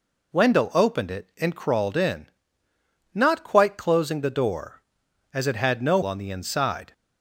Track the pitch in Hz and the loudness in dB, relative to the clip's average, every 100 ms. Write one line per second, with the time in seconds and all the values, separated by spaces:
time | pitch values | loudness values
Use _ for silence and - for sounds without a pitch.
0 | _ _ _ 160 240 175 110 156 220 226 | _ _ _ 2 4 4 2 2 2 0
1 | 92 92 - _ 165 - - 113 101 151 | -6 -8 -12 _ -6 -4 0 0 0 0
2 | 180 82 78 _ _ _ _ _ _ _ | -2 -4 -14 _ _ _ _ _ _ _
3 | _ 190 277 330 - 202 202 - - 165 | _ 0 0 0 2 4 4 0 0 0
4 | 147 156 139 127 120 85 - - _ _ | 0 -4 -2 0 0 -2 -10 -18 _ _
5 | _ _ _ 135 135 110 131 120 131 190 | _ _ _ -4 -4 0 -2 0 0 0
6 | 98 98 98 95 92 147 131 92 - _ | 0 -6 -8 -10 -6 -4 -2 -4 -12 _
7 | _ _ | _ _